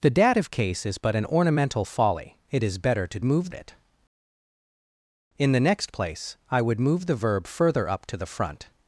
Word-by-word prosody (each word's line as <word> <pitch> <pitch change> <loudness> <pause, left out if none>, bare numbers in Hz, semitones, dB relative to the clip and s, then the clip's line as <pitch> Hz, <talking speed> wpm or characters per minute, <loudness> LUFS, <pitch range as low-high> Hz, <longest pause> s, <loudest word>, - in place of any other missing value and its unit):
The 150 - +6
Dative 215 - +5
case 95 -7 -2
is 100 -2 -4
but 110 +1 -1
an 110 -1 0
ornamental 145 - +2
folly - - -1
it 135 -4 -1
is 95 -3 -2
better 100 -1 +1
to 105 +4 -9
move 160 +8 +1
it. - - -16 1.6
In 140 -1 +3
the 125 - +4
next 200 +9 +2
place, - - -6
I 125 - +2
would 115 0 0
move 165 +8 +1
the 165 -5 +1
Verb 105 -6 -1
further 150 - +1
up - - -4
to - - -8
the - - -7
front. - - -7
125 Hz, 190 wpm, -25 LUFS, 105-165 Hz, 1.6 s, The